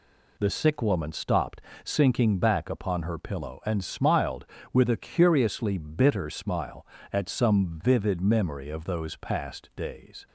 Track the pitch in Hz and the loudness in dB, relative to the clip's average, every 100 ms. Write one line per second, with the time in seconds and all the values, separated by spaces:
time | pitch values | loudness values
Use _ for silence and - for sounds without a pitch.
0 | _ _ _ _ 101 - 156 - 110 87 | _ _ _ _ -2 2 0 2 0 0
1 | 78 - - 101 65 - - - - - | -2 -8 0 2 2 -8 -20 -18 -6 4
2 | 135 123 113 98 113 90 - 82 92 87 | 4 6 4 4 2 2 -2 -6 -2 -2
3 | 80 85 - 95 67 64 - 107 - - | -2 -6 -6 -6 -6 -8 -4 -2 -4 -2
4 | 139 165 80 64 - - - 123 120 113 | 2 2 0 -6 -14 -20 -2 2 2 0
5 | - - 175 156 110 - 110 98 78 80 | -4 2 4 4 0 0 -2 -2 -6 2
6 | 135 113 78 - - 87 69 - - - | 2 2 -6 -8 -4 -4 -4 -10 -18 -20
7 | - 101 92 - 117 101 92 82 120 127 | -4 -4 -4 0 4 4 2 0 2 2
8 | 101 87 98 113 90 71 69 78 80 85 | 2 0 2 2 2 -4 -6 -6 -4 -4
9 | 80 - - 95 69 - - - 78 65 | -4 -8 -4 -4 -4 -12 -16 -8 -8 -8
10 | 67 - - | -18 -20 -20